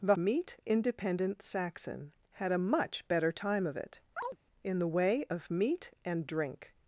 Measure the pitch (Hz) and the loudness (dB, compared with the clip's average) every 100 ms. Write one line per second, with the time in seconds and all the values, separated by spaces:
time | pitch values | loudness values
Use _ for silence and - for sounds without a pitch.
0 | 190 196 180 285 - - - 220 233 233 | 6 4 6 2 -2 -10 0 2 2 -2
1 | 196 180 185 202 - 196 175 - - 127 | -2 0 0 -2 -6 -4 -4 -6 -10 -8
2 | 147 _ _ - 185 180 185 311 - - | -10 _ _ -6 0 2 2 2 0 -6
3 | - 170 160 - 202 208 175 135 - - | 0 2 2 0 -2 0 0 -4 -10 -14
4 | _ - 494 - _ _ 196 185 170 170 | _ -8 -8 -8 _ _ -4 0 0 2
5 | 185 247 - 170 - 170 226 359 - _ | 2 2 -2 -6 -2 0 0 0 -6 _
6 | 180 170 147 156 143 - - _ | -4 -4 -2 -2 -2 -6 -18 _